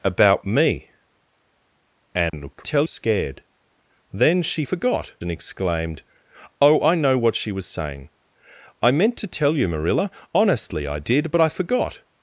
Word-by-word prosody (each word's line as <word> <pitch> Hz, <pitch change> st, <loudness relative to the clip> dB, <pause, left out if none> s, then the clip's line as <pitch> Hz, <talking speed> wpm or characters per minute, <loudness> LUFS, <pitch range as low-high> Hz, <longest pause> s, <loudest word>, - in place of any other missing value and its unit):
"About -, -, +4 dB
me?" -, -, +1 dB, 1.3 s
Anne 85 Hz, -4 st, -1 dB
looked 70 Hz, -, -15 dB
tell 150 Hz, 0 st, +1 dB
scared. 110 Hz, -, -2 dB, 0.7 s
Then 165 Hz, -, +3 dB
she 155 Hz, -1 st, -1 dB
forgot 185 Hz, -, -2 dB
and 85 Hz, -, -4 dB
exclaimed: 80 Hz, -2 st, -4 dB, 0.6 s
"Oh, 145 Hz, +2 st, +6 dB
I 175 Hz, -, +4 dB
know 135 Hz, -4 st, +3 dB
what 115 Hz, -2 st, +2 dB
she 105 Hz, -, -3 dB
was 95 Hz, -2 st, -4 dB
saying. 70 Hz, -4 st, -5 dB, 0.7 s
I 120 Hz, -, +6 dB
meant 205 Hz, -, +2 dB
to 210 Hz, -, -5 dB
tell 150 Hz, -2 st, +1 dB
you, 130 Hz, -, +1 dB
Marilla, 85 Hz, -, -1 dB, 0.2 s
honestly 125 Hz, -, +1 dB
I 70 Hz, +1 st, -4 dB
did, 140 Hz, -, 0 dB
but 170 Hz, +2 st, +2 dB
I 160 Hz, -, +5 dB
forgot. 185 Hz, +10 st, -2 dB
125 Hz, 145 wpm, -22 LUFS, -, 1.3 s, Oh